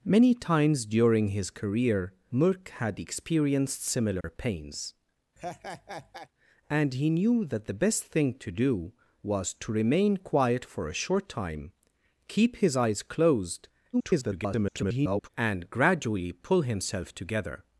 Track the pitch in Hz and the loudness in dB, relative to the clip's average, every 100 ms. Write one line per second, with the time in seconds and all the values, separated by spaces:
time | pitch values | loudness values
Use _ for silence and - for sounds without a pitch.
0 | 185 196 247 240 - 160 151 147 107 110 | 4 6 6 4 2 4 4 2 0 4
1 | 117 110 104 101 92 - 104 107 123 101 | 6 4 2 -2 -6 -6 -4 0 2 0
2 | 92 _ _ 120 175 185 - - 113 92 | -2 _ _ 0 2 0 -8 -6 -6 -4
3 | 85 - - 160 143 139 135 - - 135 | -10 -12 -4 -2 0 0 -2 -4 -4 -2
4 | 110 92 85 - 127 87 73 73 - _ | -2 -2 -6 -6 -6 -6 -10 -12 -14 _
5 | _ _ _ _ 175 - 196 165 - 175 | _ _ _ _ -12 -12 -14 -16 -14 -16
6 | - - 156 _ _ _ _ 151 160 127 | -16 -20 -20 _ _ _ _ 0 0 0
7 | 156 160 214 240 170 110 - 101 190 - | 0 2 2 0 0 -6 -6 0 0 0
8 | - 160 143 117 - 90 135 104 82 _ | -2 0 0 0 -8 0 0 0 -4 _
9 | _ _ 104 101 90 - - 107 110 160 | _ _ -4 -2 -2 -8 -4 0 2 4
10 | 208 196 - 147 127 123 - - 90 92 | 2 0 0 2 2 0 -4 -6 -6 -6
11 | - 190 196 - 90 76 73 _ _ _ | -2 -2 -2 -6 -6 -6 -10 _ _ _
12 | _ _ - - 240 - 185 127 117 104 | _ _ -6 2 2 2 0 2 2 0
13 | - - 165 127 90 - - _ _ 247 | -6 2 4 4 0 -10 -16 _ _ -4
14 | - 165 123 92 101 117 98 - 98 120 | 0 0 0 -4 -2 0 -2 0 -2 0
15 | 151 202 - - 113 98 85 113 156 175 | 0 -2 -4 -4 -2 -2 -6 2 2 2
16 | 123 104 87 - - 185 127 101 - 98 | -2 -2 -4 -8 0 0 2 -4 -4 -6
17 | 87 - 92 107 85 65 _ | -6 -10 -6 -6 -6 -12 _